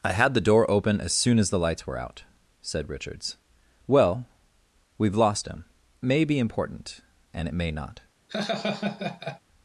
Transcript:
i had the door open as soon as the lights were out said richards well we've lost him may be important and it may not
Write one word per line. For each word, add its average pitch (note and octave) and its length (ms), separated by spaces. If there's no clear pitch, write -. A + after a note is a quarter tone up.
i - 100
had B2+ 200
the G#2+ 160
door G#2+ 200
open G#2 300
as - 140
soon A#2+ 240
as G#2 140
the F#2+ 80
lights E2 260
were C2 100
out B1 280
said - 300
richards - 480
well A#2+ 380
we've G#2+ 160
lost G#2 340
him - 180
may C#3 180
be D3 160
important - 640
and E2 160
it D2 60
may E2+ 180
not D2+ 300